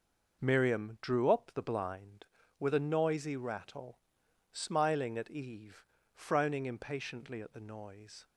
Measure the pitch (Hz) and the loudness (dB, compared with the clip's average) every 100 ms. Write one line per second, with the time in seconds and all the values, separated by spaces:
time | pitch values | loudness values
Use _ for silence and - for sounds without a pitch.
0 | _ _ _ _ 127 131 127 110 107 113 | _ _ _ _ 4 6 6 2 -2 -10
1 | - 123 131 226 - - - 110 92 95 | 0 4 6 4 2 -6 -2 -2 -2 -6
2 | 101 101 - _ _ _ 139 147 147 160 | -14 -20 -20 _ _ _ 2 2 2 2
3 | 160 156 151 139 123 104 104 143 127 - | 4 2 -2 -4 -4 -6 -8 -12 -12 -18
4 | _ _ _ _ _ - - 160 156 151 | _ _ _ _ _ -10 -2 2 4 2
5 | 123 113 113 151 127 107 107 101 _ _ | 0 -2 -4 -8 -8 -12 -16 -20 _ _
6 | _ - - 151 147 143 131 117 - 143 | _ -20 2 2 4 0 -4 -6 -6 -6
7 | - 127 - 120 104 113 107 107 104 101 | -6 -10 -10 -10 -10 -12 -12 -12 -12 -16
8 | 107 - - | -18 -20 -20